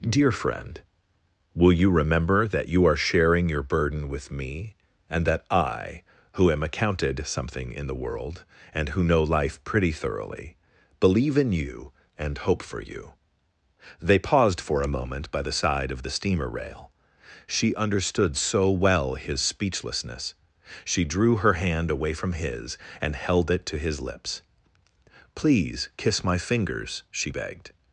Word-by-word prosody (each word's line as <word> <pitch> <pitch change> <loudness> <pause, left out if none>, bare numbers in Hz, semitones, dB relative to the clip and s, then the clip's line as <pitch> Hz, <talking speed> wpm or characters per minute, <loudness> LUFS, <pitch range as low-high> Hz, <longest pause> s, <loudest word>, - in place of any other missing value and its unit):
Dear 140 +3 +5
friend, 110 - -5 0.7
will 90 +2 +7
you 90 +3 +5
remember 85 +6 +3
that 100 - -2
you 90 +2 +4
are - - +6
sharing 85 +1 +4
your 75 -3 -1
burden 75 +1 -2
with 70 0 -9
me, 70 - -9 0.3
and 80 +1 -1
that - - +1
I, - - -1 0.3
who 90 -2 +5
am 75 -1 0
accounted 90 - -2
something 65 -1 -6
in 70 +4 -8
the 65 - -5
world 80 +8 -8 0.3
and 75 -2 -2
who 95 +4 0
know 85 -1 +5
life 75 -3 0
pretty 95 -6 +2
thoroughly, 80 - -8 0.4
believe 125 +10 +4
in 140 -6 +4
you 75 -6 -5 0.3
and 75 -1 -5
hope - - -1
for - - -9
you." - - -14 0.9
They - - +6
paused - - +4
for 70 - -1
a 70 0 -2
moment 65 0 -7
by - - -3
the - - -5
side 70 -1 0
of 65 -2 -8
the - - -6
steamer 90 -10 -1
rail. - - -11 0.6
She 115 - +1
understood 100 -5 0
so 95 +7 +3
well 95 -8 +3
his - - -5
speechlessness. 95 -3 -3 0.5
She 90 - +1
drew 100 +9 +3
her 105 -2 +4
hand 85 -2 -1
away 80 0 -1
from 90 +4 -4
his 80 -2 -6 0.3
and 75 - -2
held 90 +3 +1
it 90 0 -1
to - - -3
his 75 -2 -4
lips. 65 - -7 0.9
"Please - - +1
kiss - - 0
my 90 -1 +1
fingers," 110 +1 -3
she - - -2
begged. - - -8
85 Hz, 155 wpm, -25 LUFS, 75-95 Hz, 0.9 s, will